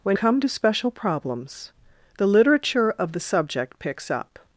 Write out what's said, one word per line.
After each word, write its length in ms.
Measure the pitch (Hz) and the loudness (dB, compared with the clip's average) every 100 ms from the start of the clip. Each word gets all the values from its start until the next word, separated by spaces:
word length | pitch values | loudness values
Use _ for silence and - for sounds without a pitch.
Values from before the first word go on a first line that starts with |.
When 140 | 196 | -2
come 280 | 196 226 269 | 0 2 0
to 80 | 269 | -2
special 420 | - 220 214 247 | 0 0 0 -4
problems, 800 | - 202 156 131 120 135 - - _ _ _ _ - | -4 -4 -2 -4 -8 -10 -18 -20 _ _ _ _ -2
the 100 | 202 | 4
literature 640 | 208 240 294 - 247 220 | 6 6 4 2 0 0
of 180 | - 175 | 0 -4
the 80 | 170 | -6
subject 640 | - 180 151 131 127 - | -2 -2 0 -4 -6 -6
picks 320 | 147 135 - | -8 -8 -6
up. 260 | 127 - - _ | -6 -6 -18 _